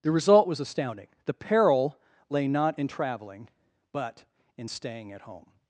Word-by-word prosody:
The 155 - 0
result 200 +6 +7
was 155 -4 -4
astounding. 140 - -6 0.2
THE - - -3
PERIL 145 -11 +2 0.3
LAY 140 -1 -1
NOT 150 +2 0
IN 140 - -2
TRAVELING, 110 -5 -8 0.4
BUT - - -8 0.3
IN 120 -2 -12
STAYING 115 -3 -11
AT 100 - -17
HOME. - - -19
140 Hz, 160 wpm, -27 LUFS, 115-155 Hz, 0.4 s, result